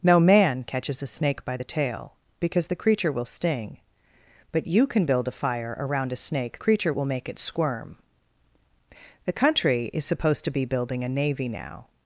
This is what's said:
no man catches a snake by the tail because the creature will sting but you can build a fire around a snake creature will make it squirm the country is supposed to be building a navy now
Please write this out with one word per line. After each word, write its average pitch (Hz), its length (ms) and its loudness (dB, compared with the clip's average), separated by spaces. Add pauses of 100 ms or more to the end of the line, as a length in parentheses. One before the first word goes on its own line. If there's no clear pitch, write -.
no 175 160 6
man 170 440 6
catches 131 400 -2
a 135 40 -2
snake - 380 0
by 127 120 -4
the 131 100 -8
tail - 500 -4 (240)
because 170 300 0
the 175 80 -2
creature 208 340 2
will 123 140 -4
sting 127 540 -2 (720)
but 165 140 -2
you 214 200 4
can 208 180 2
build 127 220 2
a 123 100 -4
fire 117 440 -4
around 135 320 -2
a 123 100 0
snake 127 380 -2
creature 202 360 2
will 135 120 -2
make 131 220 -4
it - 120 -8
squirm 131 560 -2 (1300)
the 180 80 -2
country 135 600 2
is 156 120 2
supposed 156 380 2
to 147 80 -2
be 135 120 0
building 123 400 -2
a 123 60 -4
navy 135 380 -2
now 92 400 -10 (180)